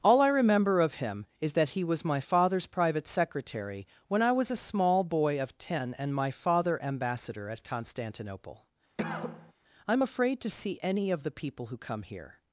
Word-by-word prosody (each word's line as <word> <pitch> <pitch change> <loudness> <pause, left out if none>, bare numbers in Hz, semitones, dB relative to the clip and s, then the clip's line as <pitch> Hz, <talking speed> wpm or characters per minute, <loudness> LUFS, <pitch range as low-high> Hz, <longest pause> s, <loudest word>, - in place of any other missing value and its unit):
All 230 +6 +9
I 280 0 +7
remember 205 -9 +5
of 160 -3 +2
him 105 -5 -6
is 155 -1 -2
that 160 +3 +2
he 185 - 0
was 165 -2 -1
my 145 -4 +1
father's 180 +5 +3
private 160 -4 0
secretary 110 - -3 0.2
when 205 +3 +3
I 240 - +6
was 255 0 +2
a 250 - -1
small 190 -4 +2
boy 155 -4 +1
of 135 -3 -5
ten 130 -8 -4
and 140 +2 -4
my 135 0 0
father 175 +3 +1
ambassador 125 -6 -4
at 110 0 -9
Constantinople. 115 -4 -9 1.2
I'm 230 +5 +3
afraid 255 0 +1
to 225 - -3
see 195 -1 -6
any 190 +1 0
of 170 -6 -1
the 155 - -4
people 130 -6 -8
who 125 +1 -9
come 110 -2 -7
here." - - -14
160 Hz, 180 wpm, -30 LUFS, 125-190 Hz, 1.2 s, All